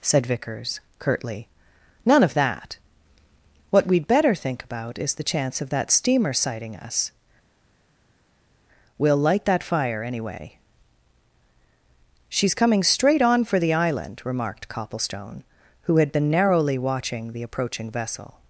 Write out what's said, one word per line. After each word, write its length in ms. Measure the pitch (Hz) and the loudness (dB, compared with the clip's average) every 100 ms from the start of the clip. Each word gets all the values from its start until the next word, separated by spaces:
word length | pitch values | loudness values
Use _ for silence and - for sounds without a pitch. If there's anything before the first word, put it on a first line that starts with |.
said 240 | - 147 | 2 2
Vickers, 560 | 120 120 - 110 113 - _ _ | 2 -4 -4 -10 -10 -12 _ _
curtly. 480 | - - 120 104 - _ _ _ _ _ | -2 -2 -4 -10 -12 _ _ _ _ _
"None 180 | 226 285 | 4 6
of 100 | 190 | 6
that! 440 | 147 135 87 - - _ _ _ _ _ _ _ _ _ | 2 0 -2 -12 -18 _ _ _ _ _ _ _ _ _
What 160 | 196 | 2
we'd 220 | 190 180 147 | 4 0 4
better 260 | 254 311 | 4 4
think 300 | 185 135 123 | 2 -4 -6
about 340 | - 117 117 - | -8 -8 -8 -6
is 160 | 139 | -6
the 100 | - | -4
chance 380 | 147 - 131 - | -4 -2 -2 -4
of 80 | 131 | -4
that 220 | 139 - | -2 0
steamer 420 | - - 262 180 | 0 2 2 2
sighting 420 | 123 139 113 113 | 0 -2 -4 -10
us. 360 | 107 - - - _ _ _ _ _ _ _ _ _ _ _ _ _ _ _ _ _ _ - | -12 -6 -6 -6 _ _ _ _ _ _ _ _ _ _ _ _ _ _ _ _ _ _ -2
We'll 180 | 147 143 | 2 4
light 280 | 151 196 | 2 2
that 180 | - 180 | 2 0
fire, 400 | - 143 127 110 | 0 -2 0 -2
anyway!" 560 | 117 120 110 92 78 _ _ _ _ _ _ _ _ _ _ _ _ _ _ _ _ _ _ | -6 -6 -8 -10 -14 _ _ _ _ _ _ _ _ _ _ _ _ _ _ _ _ _ _
"She's 260 | - 196 | 0 0
coming 280 | - 233 208 | 2 4 4
straight 400 | 180 - 269 302 | 2 4 4 4
on 220 | 240 240 | 4 4
for 160 | 226 190 | 2 2
the 120 | 165 | 2
island," 480 | 160 170 127 78 98 | 2 0 -2 -6 -8
remarked 440 | 127 127 110 - - | -6 -4 -4 -8 -12
Copplestone, 760 | - 107 101 - 101 101 123 - _ _ _ | -10 -8 -8 -6 -8 -10 -14 -18 _ _ _
who 140 | - 160 | 0 2
had 120 | 147 | 4
been 180 | 151 147 | 2 2
narrowly 500 | 160 196 175 147 131 | 2 4 2 2 0
watching 520 | 131 131 - 117 113 | -2 -2 -4 -8 -8
the 140 | 117 | -10
approaching 460 | 117 - 123 - 113 | -8 -6 -6 -6 -6
vessel. 440 | 117 113 - - - | -6 -8 -10 -14 -20